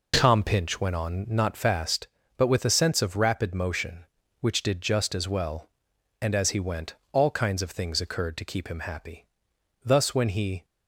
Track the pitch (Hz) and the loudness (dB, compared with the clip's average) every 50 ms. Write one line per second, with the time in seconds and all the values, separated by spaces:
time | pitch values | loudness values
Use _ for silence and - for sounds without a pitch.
0 | _ _ - - - 127 117 107 101 - 110 98 85 - - - 101 95 87 82 | _ _ 2 4 6 6 6 6 4 2 0 0 0 -2 -4 -2 -2 -2 -2 -2
1 | 82 82 87 92 101 117 110 110 110 104 - - - 117 98 82 80 - - - | -2 -2 -4 -4 -4 0 0 2 2 0 -2 0 0 0 2 2 -2 -4 -4 -4
2 | - _ _ _ _ _ _ - 131 120 131 123 - 120 - - 165 165 156 - | -6 _ _ _ _ _ _ 0 2 4 4 2 2 2 2 4 2 2 2 0
3 | 117 95 90 101 110 113 113 - 113 95 92 92 90 92 85 - - 82 87 85 | -2 0 0 2 2 2 2 0 -2 -2 0 -2 -2 -2 -2 -4 -6 -6 -10 -16
4 | 85 _ _ _ _ _ _ _ - 117 - - - 110 98 90 - - 107 107 | -20 _ _ _ _ _ _ _ -2 -2 -2 0 -2 -2 -4 -2 0 0 0 0
5 | 104 - - 92 87 95 101 95 87 78 78 80 - _ _ _ _ _ _ _ | 0 -2 -4 -4 -4 -2 -2 -2 -2 -2 -6 -8 -12 _ _ _ _ _ _ _
6 | _ _ _ _ - 107 101 101 95 - - 104 90 92 87 82 80 - - _ | _ _ _ _ -2 0 2 2 0 0 0 -2 -2 -2 -4 -6 -8 -10 -14 _
7 | _ _ - 135 143 151 - - 123 104 95 92 95 85 - - 92 85 82 - | _ _ 2 2 2 2 2 0 0 0 0 -2 -4 -6 -4 -6 -6 -4 -2 -4
8 | 90 - - - 87 85 80 - 98 - - 98 82 - 87 80 - - 80 73 | -4 -4 -4 -4 -4 -4 -4 -8 -12 -6 -6 -6 -6 -6 -10 -8 -6 -8 -8 -10
9 | _ 82 85 - _ _ _ _ _ _ _ _ _ _ _ _ _ 117 131 143 | _ -16 -18 -18 _ _ _ _ _ _ _ _ _ _ _ _ _ 2 4 4
10 | 139 - - 135 120 110 90 110 104 95 92 87 _ _ _ _ _ | 4 2 0 0 0 0 0 -2 -2 -2 -4 -6 _ _ _ _ _